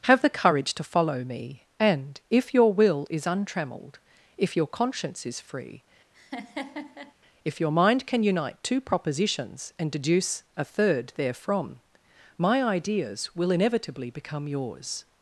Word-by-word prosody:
Have 260 +2 +8
the 295 - +5
courage 150 - +3
to 165 - -7
follow 150 -5 +1
me; 125 +1 -11 0.2
and, 145 -10 +2
if 250 +3 +3
your 235 -4 +8
will 190 -9 +4
is 160 -3 -4
untrammelled, 175 -7 -4 0.4
if 195 - 0
your 160 -4 +1
conscience 245 +3 -3
is - - -6
free, - - -13 1.6
if 155 -1 -5
your 160 -2 +1
mind 210 +11 +5
can 245 -2 +1
unite 190 -6 0
two 255 +1 0
propositions 185 - -2
and 155 -2 -2
deduce 170 +5 +1
a - - -2
third 170 - 0
therefrom, 150 +4 -3 0.6
my 230 +10 +3
ideas 190 - -2
will 175 +1 -1
inevitably 185 - 0
become 150 +1 -9
yours. 140 -5 -6
175 Hz, 140 wpm, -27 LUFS, 145-210 Hz, 1.6 s, Have